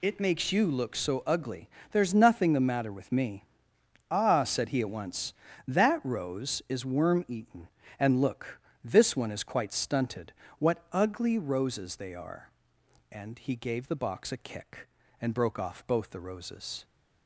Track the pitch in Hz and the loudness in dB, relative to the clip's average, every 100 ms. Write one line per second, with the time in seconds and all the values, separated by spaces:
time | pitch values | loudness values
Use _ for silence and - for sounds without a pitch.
0 | 185 - 196 160 - 190 202 131 117 - | -2 0 0 0 0 2 2 2 -2 -2
1 | - 131 - 170 127 92 - - - 208 | -2 -2 0 0 0 -10 -12 -20 -2 0
2 | 190 202 233 226 175 147 127 123 110 98 | 4 8 8 8 4 4 4 0 -4 -8
3 | - 127 123 98 _ _ _ _ _ _ | -2 0 0 -4 _ _ _ _ _ _
4 | _ 180 220 160 131 - 113 131 107 107 | _ 0 4 4 4 -2 0 0 -2 -4
5 | 98 - - - - - - 139 240 330 | -6 -6 -8 -12 -20 -14 -2 4 4 4
6 | 135 110 90 92 135 - - 131 131 131 | -2 -4 -4 -6 -6 -8 -4 -6 -2 2
7 | 170 175 175 117 113 87 82 _ - - | 4 2 0 -10 -10 -18 -20 _ -20 0
8 | 139 127 135 - - - _ _ 117 185 | 2 4 2 -2 -14 -16 _ _ 4 6
9 | 233 - 113 104 - 127 104 - - 139 | 6 0 -4 -4 -4 -4 -2 -6 -2 0
10 | 127 - 82 - - - 156 170 _ 180 | 0 -6 -14 -20 -20 0 0 0 _ 0
11 | 214 208 233 226 147 135 135 120 90 - | 0 0 -2 0 0 0 0 -4 -10 -10
12 | 95 87 - - - _ _ _ _ - | -10 -10 -12 -14 -16 _ _ _ _ -20
13 | _ 107 104 117 - 123 120 117 127 147 | _ -12 -12 -10 -6 -6 -4 -4 -4 -4
14 | 113 92 - 104 - - - - - _ | -4 -6 -8 -10 -10 -14 -14 -20 -20 _
15 | _ _ 117 110 117 - 90 - - 120 | _ _ -4 0 -2 -2 -8 -8 -2 -2
16 | 101 92 87 92 87 - - - - _ | -2 -12 -10 -12 -12 -14 -12 -14 -16 _
17 | _ _ | _ _